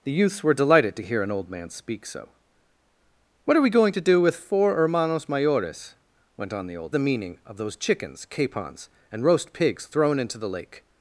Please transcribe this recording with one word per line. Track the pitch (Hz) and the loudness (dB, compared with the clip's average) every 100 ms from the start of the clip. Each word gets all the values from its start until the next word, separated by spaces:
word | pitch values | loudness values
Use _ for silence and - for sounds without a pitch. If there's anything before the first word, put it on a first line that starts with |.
The | 139 | -2
youths | 151 202 - | 2 0 2
were | 156 | 0
delighted | 139 143 160 110 | 2 6 6 6
to | 101 | -6
hear | 95 117 | -4 -4
an | 101 | -2
old | 101 90 | -4 -6
man | 90 85 | -12 -12
speak | - - 107 | -14 -10 -10
so. | - 65 - _ _ _ _ _ _ _ _ _ _ _ | -10 -16 -16 _ _ _ _ _ _ _ _ _ _ _
"What | - | 2
are | 311 | 4
we | 269 | 6
going | 233 214 | 4 4
to | 190 | 2
do | 170 180 | 4 6
with | 170 165 | 4 0
four | - 196 202 190 | -2 2 2 2
hermanos | 160 170 160 160 - | 2 2 0 -2 -4
mayores?" | 139 147 139 87 - - _ _ _ _ - | -2 0 0 -2 -10 -20 _ _ _ _ -12
went | 98 | -8
on | 104 90 | -8 -8
the | 87 | -10
old | 80 | -4
the | 143 | -2
meaning | 139 123 92 87 | 0 -2 -6 -14
of | - 101 | -18 -10
those | 107 | -10
chickens, | - - 214 80 - | -6 -2 -2 -2 -14
capons, | - - 139 110 80 - - _ _ | -14 -4 -4 -4 -10 -14 -20 _ _
and | 107 | -2
roast | 143 165 - | 2 2 0
pigs, | - 160 92 - | -2 -2 -2 -6
thrown | 151 151 143 | 0 0 0
into | 117 113 | -4 -6
the | 107 | -8
lake? | 90 85 - _ _ | -8 -12 -20 _ _